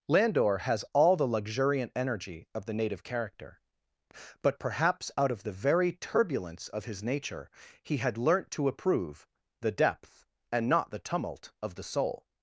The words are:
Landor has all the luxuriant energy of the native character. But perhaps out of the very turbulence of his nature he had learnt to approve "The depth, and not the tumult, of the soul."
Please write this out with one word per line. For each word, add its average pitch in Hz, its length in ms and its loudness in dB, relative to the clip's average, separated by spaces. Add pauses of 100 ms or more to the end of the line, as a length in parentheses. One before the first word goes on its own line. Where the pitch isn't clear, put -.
Landor 143 500 4
has 110 260 0 (100)
all 165 220 6
the 151 120 2
luxuriant 120 680 0
energy 104 600 -4
of 107 100 -6
the 110 80 -4
native 107 300 -2
character. 110 560 -8 (840)
But - 180 0
perhaps 131 580 0
out 135 120 4
of 110 140 -6
the 107 80 -4
very 156 400 2
turbulence 127 800 -2
of 107 160 -6
his 101 180 -8
nature 110 460 -4 (320)
he 147 160 -4
had 113 180 0
learnt 156 360 2
to 143 160 0
approve 117 600 -2 (320)
"The 110 120 0
depth, - 540 -2 (260)
and 117 160 0
not 160 220 0
the - 100 -8
tumult, 110 600 -6
of 95 140 -6
the 92 80 -10
soul." - 440 -6 (160)